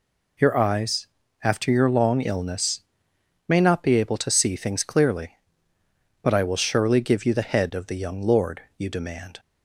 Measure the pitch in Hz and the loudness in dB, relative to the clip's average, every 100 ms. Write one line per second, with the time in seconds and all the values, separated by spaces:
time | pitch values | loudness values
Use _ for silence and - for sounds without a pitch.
0 | _ _ _ _ 139 131 107 104 110 - | _ _ _ _ 2 4 2 0 -2 -6
1 | - _ _ _ - - - 123 131 123 | -8 _ _ _ -2 0 0 2 4 4
2 | 117 127 127 95 90 90 - - _ _ | 2 2 -2 -4 -4 -4 -6 -6 _ _
3 | _ _ _ _ - 170 180 175 - 120 | _ _ _ _ 0 2 4 2 2 2
4 | 107 110 - - 104 92 104 98 - 156 | 2 -4 -2 0 0 -4 -6 -6 -2 2
5 | 147 90 82 _ _ _ _ _ _ _ | 2 0 -8 _ _ _ _ _ _ _
6 | _ _ - 104 92 92 - 117 110 123 | _ _ 0 0 0 -2 -2 0 2 2
7 | 120 113 120 117 - 117 90 92 90 92 | 2 0 0 -2 0 -2 -2 -6 -8 -8
8 | 90 95 101 117 87 80 _ _ 98 90 | -8 -4 0 0 0 -10 _ _ -8 -6
9 | 85 85 92 90 _ _ | -8 -12 -16 -20 _ _